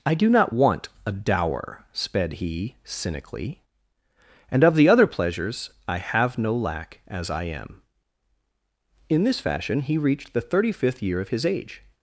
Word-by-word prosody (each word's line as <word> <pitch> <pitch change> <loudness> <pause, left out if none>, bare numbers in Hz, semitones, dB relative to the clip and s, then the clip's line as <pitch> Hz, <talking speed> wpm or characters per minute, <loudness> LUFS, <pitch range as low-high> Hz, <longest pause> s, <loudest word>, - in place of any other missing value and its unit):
"I 155 +3 +3
do 215 +7 +4
not 225 - +5
want 135 +3 +3 0.2
a 105 - -3
dower," 95 -4 -2
sped - - -2
he, 90 +7 -6
cynically; - - -7 0.9
"and 130 +4 +3
of 165 0 +8
the 150 -1 +8
other 235 -3 +9
pleasures 85 - -4 0.2
I 85 - -2
have 120 +8 0
no 110 0 0
lack 85 -9 -5
as 90 -2 -7
I 80 +2 -4
am." 80 -4 -10 1.3
In 160 +5 +3
this 255 0 +1
fashion 140 - -2
he 155 +3 -1
reached 140 -2 -1
the 120 - 0
thirty 195 - +1
fifth 125 - -2
year 90 -2 -2
of 95 - -7
his 115 - -3
age. - - -3
120 Hz, 165 wpm, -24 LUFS, -, 1.3 s, other